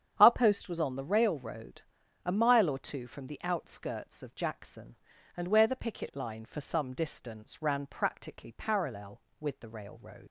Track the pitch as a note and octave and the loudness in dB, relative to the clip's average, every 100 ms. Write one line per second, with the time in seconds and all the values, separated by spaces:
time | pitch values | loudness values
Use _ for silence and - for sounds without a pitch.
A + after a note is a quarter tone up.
0 | _ - G#3+ A#3 A#3+ G3+ - D#3+ C#3+ B2+ | _ 8 8 8 4 4 0 -2 -2 -2
1 | C#3 G#3 A3+ D3 B2 A2+ A#2 - _ _ | 0 2 2 0 -6 -10 -12 -16 _ _
2 | _ _ F3+ G3 A#3 A#3+ F3 C3+ - C#3 | _ _ -4 2 6 6 4 0 -4 -6
3 | A#2+ - C3 C#3+ F3+ F3 - - D3 A2+ | -8 -10 -10 -6 -2 -4 -2 -4 -4 -6
4 | - - B2 - E3 - - - A2+ A#2+ | -4 -6 -6 -4 -4 -4 -6 -6 -8 -18
5 | _ - - - F3 G#3+ A3 B3+ A#3 - | _ -20 -14 -6 2 4 4 2 -4 -6
6 | - C#3+ A#2+ A2 A2 - - E3 C3 B2+ | -8 -6 -6 -8 -8 -2 2 2 -2 -2
7 | D#3+ - A#2+ A2 G#2+ - D3+ C#3+ C#3 - | -2 -2 -4 -10 -10 -4 -2 -2 -4 -2
8 | G#3 - - - A#2+ - - G#3+ D3+ G#2 | -4 -2 -14 -12 -16 -8 -2 -2 -2 -6
9 | G2+ G#2 _ _ D3+ - A2+ A2 G2+ G#2+ | -12 -16 _ _ -6 -6 -12 -10 -10 -12
10 | G#2 G2 G#2 | -14 -16 -16